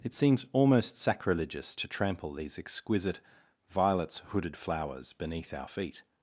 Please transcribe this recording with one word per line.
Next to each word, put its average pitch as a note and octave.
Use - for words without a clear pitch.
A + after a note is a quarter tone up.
It A#2+
seems C#3
almost C3
sacrilegious D#2+
to -
trample F#2
these D2
exquisite F#2+
violets F#2
hooded E2+
flowers D2+
beneath D#2+
our C#2
feet. -